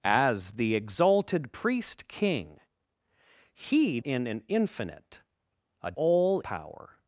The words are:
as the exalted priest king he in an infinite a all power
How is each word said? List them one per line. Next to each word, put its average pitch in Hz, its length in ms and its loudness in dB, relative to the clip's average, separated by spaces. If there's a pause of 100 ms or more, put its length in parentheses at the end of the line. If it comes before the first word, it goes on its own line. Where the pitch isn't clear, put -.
as 104 500 2
the 110 220 0
exalted 170 760 2
priest - 560 -6
king 98 520 -4 (920)
he 254 460 0
in 123 280 -2
an 113 220 -4
infinite - 720 -4 (640)
a 87 140 -6
all 175 480 2
power - 520 -10 (140)